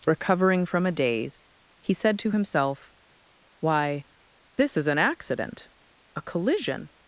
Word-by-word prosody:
Recovering 185 Hz, +2 st, +3 dB
from 175 Hz, +1 st, 0 dB
a 185 Hz, -, +2 dB
daze, 120 Hz, -8 st, -1 dB, 0.4 s
he -, -, 0 dB
said 215 Hz, +3 st, +2 dB
to 220 Hz, 0 st, -1 dB
himself, 155 Hz, -10 st, -1 dB, 0.7 s
'Why, 145 Hz, -2 st, +1 dB, 0.5 s
this 270 Hz, -, +2 dB
is 155 Hz, -1 st, +1 dB
an 150 Hz, 0 st, +3 dB
accident 280 Hz, -, -1 dB, 0.5 s
a -, -, -6 dB
collision!' 265 Hz, -, -2 dB
175 Hz, 125 wpm, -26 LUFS, 145-205 Hz, 0.7 s, Recovering